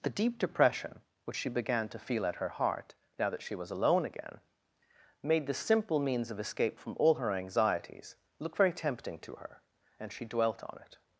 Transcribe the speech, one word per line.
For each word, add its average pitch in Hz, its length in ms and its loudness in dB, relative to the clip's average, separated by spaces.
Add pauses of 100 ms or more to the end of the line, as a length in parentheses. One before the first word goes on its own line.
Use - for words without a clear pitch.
The 127 140 -2
deep 240 220 0
depression - 600 2 (240)
which - 120 -6
she - 140 -4
began 120 400 0
to 110 100 -10
feel 113 260 -2
at 90 120 0
her 92 140 -2
heart, - 440 -2 (240)
now 107 120 2
that - 120 -6
she 104 140 -6
was 90 160 -6
alone 139 320 2
again, - 340 -10 (880)
made 156 220 2
the 135 80 0
simple 214 440 2
means 123 320 2
of 101 80 -4
escape 110 400 0
from - 220 -8
all 156 140 6
her 120 180 0
anxieties 95 800 0 (240)
look 156 160 -6
very 185 180 4
tempting 120 480 -4
to - 140 -10
her, - 260 -12 (380)
and 107 140 -8
she - 140 -8
dwelt 113 380 0
on - 200 -12
it. - 140 -20 (220)